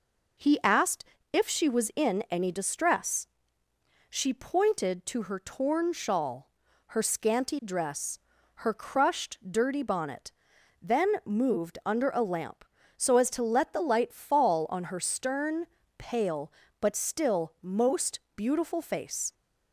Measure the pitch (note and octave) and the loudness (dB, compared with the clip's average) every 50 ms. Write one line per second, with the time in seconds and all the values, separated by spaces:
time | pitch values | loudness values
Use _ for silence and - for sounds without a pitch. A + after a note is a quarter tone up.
0 | _ _ _ _ _ _ _ _ - D4 D4 - - G3+ G#3 B3+ F4 - - _ | _ _ _ _ _ _ _ _ 4 4 4 6 6 4 4 4 4 2 -2 _
1 | - - _ _ _ _ - E4 A4 - - - E4+ D4 A#3 A#3+ A3+ - - - | -10 -20 _ _ _ _ 0 0 2 2 0 0 0 2 2 2 -2 -2 -2 0
2 | D4+ B3+ F#3 G3 - _ F3 F3 F#3 F#3 E3+ G3 F#3+ - - - D#4 F4 C#4+ - | 0 2 2 0 -2 _ -2 0 0 0 -2 -2 -6 -6 -4 0 2 2 2 2
3 | - - - - - _ _ _ _ _ _ _ _ _ _ _ _ _ _ _ | -2 -6 -6 -6 -8 _ _ _ _ _ _ _ _ _ _ _ _ _ _ _
4 | _ _ - - - C4+ B3 _ - - - F4+ G4+ G#4+ G#4 - G#3 F#3 F#3 F3+ | _ _ -6 -2 -2 -2 -2 _ -8 0 2 4 4 4 4 2 0 -2 -2 -2
5 | _ - - A#3+ G3+ - G3+ F#3 _ - - - C4 C#4 D#4 E4 E4+ F4 E4 - | _ -6 -4 -4 -4 -4 -6 -8 _ -14 -6 -2 0 0 2 2 0 -2 -2 -4
6 | - - G3 E3+ D3+ C3+ A#2+ - - _ _ _ _ _ _ _ _ _ - A3+ | -2 0 0 0 0 -2 -6 -10 -14 _ _ _ _ _ _ _ _ _ -2 -2
7 | G#3+ - - - - G#3+ A3 B3 C4 - D#4+ C#4+ A#3+ G3 F#3 F3+ E3 D3 C#3+ - | 0 0 -2 0 0 0 0 0 -2 -2 -6 -8 -6 -4 -4 -2 -2 -2 -4 -6
8 | - - - - _ _ _ _ _ _ _ - - A#3 G#3 - - - - C4 | -8 -8 -10 -12 _ _ _ _ _ _ _ -4 -4 -4 -4 -4 -10 -2 2 4
9 | C#4 E4 F4 - - - - _ - F#3 F3 A3 A#3+ C4+ C4+ C#4+ C#4 G#3+ G3 F3 | 4 4 2 -2 -8 -10 -12 _ -12 -4 0 0 0 0 0 -4 -2 -2 -2 -2
10 | D#3 C#3+ B2+ - _ - _ _ _ _ _ _ _ _ _ _ - E3+ A3+ C#4+ | -2 -6 -8 -12 _ -20 _ _ _ _ _ _ _ _ _ _ -2 0 2 4
11 | F4+ G4+ G#4+ - _ G#3 G#3 G#3+ C4 C4+ G#3 E3+ E3 E3+ _ - _ F#3 G#3+ A#3 | 4 2 2 0 _ -4 -2 0 2 2 2 0 -2 -6 _ -8 _ -2 0 0
12 | C4 C#4 - A#3+ A#3 F#3 F3 E3 D3+ A#2 - _ - _ _ _ _ _ _ _ | 0 0 0 0 0 0 -2 -4 -4 -8 -10 _ -20 _ _ _ _ _ _ _
13 | - - B3 B3 B3+ B3 - - A#3+ A3+ A3+ B3+ E4 - - D#4 F4+ D4 A3 A#3 | 2 4 6 6 6 4 0 -2 -2 2 2 2 2 0 -2 -4 0 2 2 2
14 | - - - - - - C#4+ D4 C4+ G#3+ E3+ D#3+ D#3 - - F#3 F3 D#3+ F3+ F3 | 2 -2 -6 -20 -4 2 4 4 4 4 4 2 0 -2 -4 -6 -6 -6 -6 -6
15 | - - - - - B3+ C4+ C#4 D4 D#4 D#4 E4 E4+ _ _ _ _ _ _ - | -4 -4 -6 -4 -4 -4 -2 -2 -2 -2 -2 -4 -6 _ _ _ _ _ _ -18
16 | - - A#3+ A#3+ G#3+ F3+ D#3 D3 C#3+ - _ - - _ _ _ - G#3 - - | -10 -6 -2 -2 0 0 -2 -4 -6 -10 _ -20 -20 _ _ _ -2 0 0 0
17 | - - - - D#4+ B3+ G3+ E3+ D#3+ D#3+ _ _ - F#3 F#3+ G#3 A#3+ B3+ E4 F4+ | -4 -4 -2 0 2 2 2 2 0 -4 _ _ -10 -4 0 2 2 2 2 2
18 | - - - - _ _ _ - G#3 B3 D4 E4 D#4+ - F4 E4+ D4 - G3 D#3+ | -2 -4 -6 -8 _ _ _ -4 -2 0 0 0 0 -2 -4 -6 -4 -4 -6 -6
19 | - C#3 - - - - _ _ _ _ _ _ _ _ | -4 -6 -6 -6 -6 -6 _ _ _ _ _ _ _ _